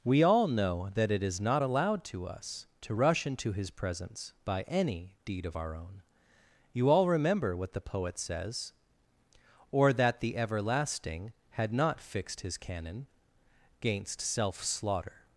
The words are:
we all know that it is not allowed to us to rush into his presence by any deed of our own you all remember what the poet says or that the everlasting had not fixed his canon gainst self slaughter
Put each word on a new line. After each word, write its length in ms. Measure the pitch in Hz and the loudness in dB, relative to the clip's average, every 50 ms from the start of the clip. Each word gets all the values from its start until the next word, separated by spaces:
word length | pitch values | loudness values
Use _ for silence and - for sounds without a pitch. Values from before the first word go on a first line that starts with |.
| _ | _
we 200 | 120 131 143 160 | 4 6 6 8
all 240 | 175 208 240 226 | 8 6 6 4
know 420 | 170 123 110 98 92 87 87 92 98 95 | 2 2 2 2 2 0 -2 -4 -2 2
that 160 | 110 110 104 | 2 2 4
it 100 | 104 95 | 2 0
is 180 | 98 95 87 90 | 0 -2 -2 -2
not 240 | 101 110 131 147 | 0 0 2 2
allowed 440 | 139 131 127 135 165 208 214 190 - | 2 2 2 2 2 2 -2 -2 -6
to 200 | - - 92 90 | -10 -10 -8 -8
us 420 | 87 90 - - - - - - _ _ _ | -8 -10 -12 -12 -12 -12 -12 -14 _ _ _
to 120 | - - | -6 -4
rush 340 | 110 104 131 156 170 - - | 0 4 4 4 4 4 -2
into 280 | 147 135 - - 117 95 | -4 -6 -4 -4 -4 -2
his 160 | 101 98 92 | -2 -6 -6
presence 640 | - - - 92 87 87 87 - - - - - _ _ _ | -6 -4 -4 -4 -4 -4 -8 -12 -12 -14 -14 -14 _ _ _
by 200 | 104 95 95 - | -4 -2 -2 -2
any 500 | - 165 185 190 147 92 85 90 92 - _ _ | -2 0 0 0 0 -2 -6 -10 -14 -18 _ _
deed 220 | - 98 90 87 | -6 -6 -4 -4
of 120 | 85 78 | -6 -6
our 200 | 82 82 80 80 | -4 -6 -6 -6
own 260 | 80 82 92 98 95 _ _ _ _ _ _ _ _ _ _ _ _ _ _ | -8 -10 -12 -16 -18 _ _ _ _ _ _ _ _ _ _ _ _ _ _
you 160 | _ 123 123 139 | _ 2 4 6
all 180 | 151 185 190 | 6 6 6
remember 480 | 175 175 156 147 165 202 202 139 98 90 | 4 4 4 4 2 2 2 0 0 0
what 180 | 90 92 - - | -2 -4 -4 -6
the 60 | 95 | -8
poet 360 | - - - 98 92 87 - | -8 -4 -4 -2 -2 -2 -4
says 560 | - - - 85 82 85 104 120 - - - _ _ _ _ _ _ _ _ _ _ _ _ _ - _ _ _ _ - _ | -6 -6 -6 -4 -4 -4 -6 -6 -8 -10 -10 _ _ _ _ _ _ _ _ _ _ _ _ _ -20 _ _ _ _ -14 _
or 220 | - 139 139 139 | 2 6 6 6
that 280 | 131 117 123 120 120 - | 6 6 4 4 4 2
the 140 | - 113 - | -4 -4 -2
everlasting 960 | 117 117 107 110 107 101 110 120 143 151 - - - - 85 80 85 95 113 - _ _ _ | -2 -2 0 0 0 0 2 0 0 0 -2 -6 -6 -6 -8 -6 -6 -8 -10 -12 _ _ _
had 240 | - - 110 110 113 | -2 -2 -2 0 2
not 260 | 123 151 160 - - | 2 2 0 0 -4
fixed 400 | - - - 101 90 - - - | -12 -6 -6 -6 -4 -4 -10 -8
his 160 | - 92 - | -8 -8 -8
canon 500 | - - - 90 85 82 80 90 120 139 _ _ _ _ _ _ _ _ _ _ _ _ _ _ _ | -8 -8 -8 -8 -8 -8 -8 -8 -10 -12 _ _ _ _ _ _ _ _ _ _ _ _ _ _ _
gainst 380 | - 117 104 98 101 - - - | -2 -2 -2 -2 -4 -8 -10 -8
self 440 | - - - 120 107 98 - - | -6 -4 -2 0 0 -2 -2 -4
slaughter 640 | - - - - - 104 98 90 80 - - - _ _ _ | -6 -6 -6 -2 -2 0 0 0 -2 -6 -14 -18 _ _ _